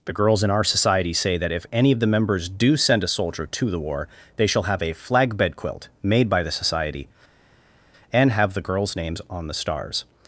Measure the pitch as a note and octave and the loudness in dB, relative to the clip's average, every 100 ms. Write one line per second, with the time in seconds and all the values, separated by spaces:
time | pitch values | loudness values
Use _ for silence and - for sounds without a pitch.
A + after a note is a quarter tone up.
0 | - F#2 G#2+ G#2+ G#2 G2+ - - A2 F#2 | -8 2 4 4 4 2 2 2 2 2
1 | E2+ E2+ G2 F2+ E2+ E2+ - A#2 C#3 A#2+ | 0 -2 -2 0 -2 -4 -4 2 4 4
2 | A2 G#2+ G#2+ G2 E2+ G2 B2 D3+ - A2+ | 2 2 2 0 -2 0 2 2 2 2
3 | F2+ - F2 D#2+ D2+ - E2+ E2+ D2+ C#2+ | 0 -2 -4 -4 -8 -4 -2 -2 -4 -6
4 | D2+ - - - G#2+ A2+ F#2+ F#2+ E2 D#2+ | -8 -14 -16 0 0 2 0 -2 -2 -6
5 | - B2 C3 G#2 F#2 - D2+ - - _ | 0 2 2 2 -2 -2 -8 -8 -16 _
6 | G2 A2+ A#2 F#2+ D#2 - - D#2+ D#2 C#2+ | 2 2 4 2 -2 -4 -4 -2 -4 -6
7 | C2+ _ _ _ _ _ _ _ _ _ | -12 _ _ _ _ _ _ _ _ _
8 | _ A#2+ C3+ G#2+ G#2 F#2+ E2+ F#2+ G2+ F#2 | _ 2 4 4 0 0 -2 -2 -2 -4
9 | E2 E2 - F2+ D#2 D2+ - D#2 - - | -6 -8 -8 -10 -8 -6 -4 -6 -6 -8
10 | - _ | -10 _